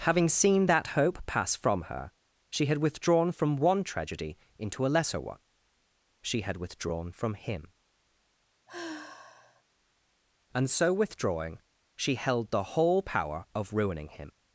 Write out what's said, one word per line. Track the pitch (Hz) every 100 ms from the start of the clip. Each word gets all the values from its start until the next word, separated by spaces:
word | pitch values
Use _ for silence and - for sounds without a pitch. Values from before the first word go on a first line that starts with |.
Having | - 170 170
seen | - 202 196
that | 185 165 - -
hope | 151 - -
pass | 117 95 -
from | 123 98 85
her, | 65 67 _ _ _ _
she | - 143
had | 147
withdrawn | 151 - - 170 170
from | - 151 143
one | 160 190
tragedy | 180 - 78 82 78 - _ -
into | 104 - 135
a |
lesser | 156 156 82
one: | 62 - _ _ _ _ _ _ _ _
she | - 117
had | 98 85
withdrawn | 87 - 87 82 85
from | - 117
him. | 101 - 92 - _ _ _ _ _ _ _ _ _ _ 349 339 311 302 - - - _ _ _ _ _ _ _ _ _ _ _
And | 127 131
so | - 170
withdrawing, | 190 214 - 110 82 80 80 _ _ _
she | - -
held | 127 - 120 110
the | 107 95
whole | - 170 190
power | - 107 76 80 -
of | 113 98
ruining | 107 104 80 76
him. | - 73 _ _